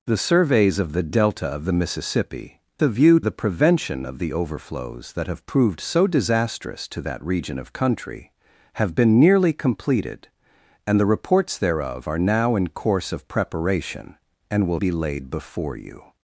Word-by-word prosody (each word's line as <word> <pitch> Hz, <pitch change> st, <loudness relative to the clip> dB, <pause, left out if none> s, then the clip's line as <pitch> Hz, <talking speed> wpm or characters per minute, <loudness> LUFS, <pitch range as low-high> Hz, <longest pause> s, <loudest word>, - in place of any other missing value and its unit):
The 115 Hz, -2 st, +1 dB
surveys 120 Hz, -, +4 dB
of 85 Hz, -6 st, -2 dB
the 90 Hz, -, 0 dB
Delta 105 Hz, +6 st, +1 dB
of 75 Hz, +2 st, -6 dB
the 95 Hz, -, 0 dB
Mississippi, 85 Hz, -1 st, -3 dB, 0.2 s
a 150 Hz, -, +4 dB
view 160 Hz, +8 st, +6 dB
the -, -, -2 dB
prevention 105 Hz, -, +1 dB
of 65 Hz, 0 st, -11 dB
the -, -, -3 dB
overflows 75 Hz, -7 st, -7 dB
that -, -, -4 dB
have -, -, -8 dB
proved 115 Hz, -, +2 dB
so 175 Hz, +3 st, +2 dB
disastrous 115 Hz, -, -1 dB
to -, -, -8 dB
that -, -, -7 dB
region 85 Hz, -6 st, -3 dB
of 65 Hz, -, -12 dB
country, 130 Hz, -4 st, -3 dB, 0.4 s
have 100 Hz, -7 st, -1 dB
been 115 Hz, +2 st, +5 dB
nearly 180 Hz, +1 st, +7 dB
completed, 125 Hz, -11 st, -2 dB, 0.6 s
and 105 Hz, 0 st, +3 dB
the 105 Hz, -, +3 dB
reports 185 Hz, -, +1 dB
thereof 75 Hz, -9 st, -3 dB
are 80 Hz, +2 st, -3 dB
now 110 Hz, +6 st, +2 dB
in 95 Hz, -4 st, 0 dB
course 95 Hz, -1 st, -2 dB
of -, -, -8 dB
preparation 85 Hz, 0 st, -3 dB, 0.4 s
and 105 Hz, -3 st, +1 dB
will 85 Hz, -1 st, -1 dB
be 90 Hz, +2 st, -1 dB
laid 75 Hz, -5 st, -4 dB
before -, -, -7 dB
you. -, -, -17 dB
100 Hz, 165 wpm, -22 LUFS, 80-120 Hz, 0.6 s, nearly